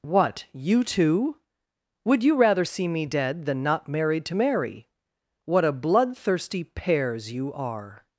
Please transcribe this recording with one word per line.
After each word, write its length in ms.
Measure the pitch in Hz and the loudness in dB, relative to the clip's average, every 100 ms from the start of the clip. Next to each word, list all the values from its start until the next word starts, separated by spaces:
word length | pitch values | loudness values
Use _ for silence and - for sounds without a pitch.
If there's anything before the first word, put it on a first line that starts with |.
"What, 440 | 143 190 143 - - | 2 2 2 -2 -16
you 320 | 131 143 233 | -8 2 2
too? 540 | 240 - 156 175 277 - _ _ _ _ _ _ | 2 2 4 4 0 -6 _ _ _ _ _ _
Would 180 | 214 262 | 0 4
you 120 | 254 | 4
rather 300 | 294 226 185 | 4 4 4
see 220 | 170 - 180 | -2 -2 -2
me 180 | 165 | -2
dead 420 | 151 147 131 170 147 | -2 -2 -2 -4 -4
than 160 | 135 | -2
not 260 | 143 160 - | 0 -2 -2
married 360 | 151 156 160 - | -2 0 -2 -2
to 80 | |
Mary? 540 | 185 262 240 123 110 _ _ _ _ _ _ - | -2 0 0 -4 -10 _ _ _ _ _ _ 0
What 180 | 180 | 2
a 80 | 160 | 2
bloodthirsty 920 | 135 151 202 254 247 - 180 - 185 | 0 2 2 2 -2 -2 -2 -4 -8
pairs 680 | 160 - - 156 131 113 110 | -8 -8 0 0 0 -4 -8
you 200 | 120 139 | -6 -6
are!" 540 | 143 127 110 101 101 _ | -6 -8 -8 -12 -20 _